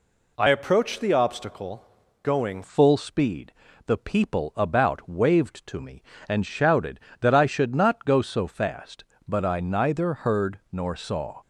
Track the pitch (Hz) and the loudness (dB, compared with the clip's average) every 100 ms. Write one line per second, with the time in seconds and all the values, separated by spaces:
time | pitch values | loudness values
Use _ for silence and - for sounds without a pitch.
0 | _ _ _ - 107 139 - 190 233 - | _ _ _ 0 2 2 2 2 2 -4
1 | 220 143 120 - 107 - 98 110 _ _ | 0 2 2 -2 -12 -10 -10 -10 _ _
2 | _ _ - 139 110 95 - - 143 143 | _ _ -2 -2 -2 -6 -4 4 6 6
3 | - - 135 85 - _ - - - 113 | 0 0 0 -2 -12 _ -20 -18 -4 -4
4 | - 202 208 95 76 - 98 113 123 69 | 0 0 0 -2 -4 -2 0 2 2 -2
5 | - 87 131 175 151 - - 92 131 131 | -10 0 2 2 0 -10 -12 -12 -12 -18
6 | _ - - 104 95 - 151 156 76 67 | _ -20 -4 -2 -2 0 2 2 0 -12
7 | - - 120 135 147 - 127 131 214 233 | -20 -2 4 4 2 0 -2 2 0 0
8 | - 135 117 120 90 - 101 62 - - | 0 0 2 -4 -4 -4 -6 -6 -18 -20
9 | - _ - 104 92 87 90 98 135 156 | -20 _ -4 -2 0 -2 -2 0 0 0
10 | 175 147 120 104 98 98 _ 92 90 85 | -4 -2 -2 0 -2 -6 _ -6 -6 -6
11 | - 92 69 - | -6 -6 -6 -12